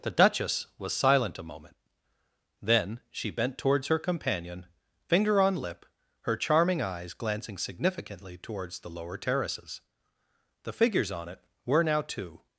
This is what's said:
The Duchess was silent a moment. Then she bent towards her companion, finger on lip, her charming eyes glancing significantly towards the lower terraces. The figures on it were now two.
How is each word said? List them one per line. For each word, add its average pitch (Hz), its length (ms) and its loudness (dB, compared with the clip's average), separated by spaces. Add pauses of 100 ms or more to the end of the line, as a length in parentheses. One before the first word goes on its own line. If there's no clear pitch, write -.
The 110 80 -2
Duchess - 560 4 (120)
was 95 160 -4
silent 131 420 4
a 90 60 -8
moment. 78 340 -12 (840)
Then 107 400 2 (100)
she - 180 -6
bent 117 280 -2
towards 139 300 2
her 160 120 2
companion, 90 680 -4 (420)
finger 208 320 4
on 196 160 4
lip, 87 300 -6 (360)
her 113 160 0
charming 165 440 4
eyes 90 320 -4
glancing 107 440 -4
significantly 98 800 -4
towards 92 420 -8
the 90 100 -10
lower 85 280 -8
terraces. 123 640 -4 (840)
The 113 100 -6
figures 180 380 2
on 85 160 -6
it 92 140 -12 (240)
were 151 180 4
now 151 180 2
two. 87 400 -10 (160)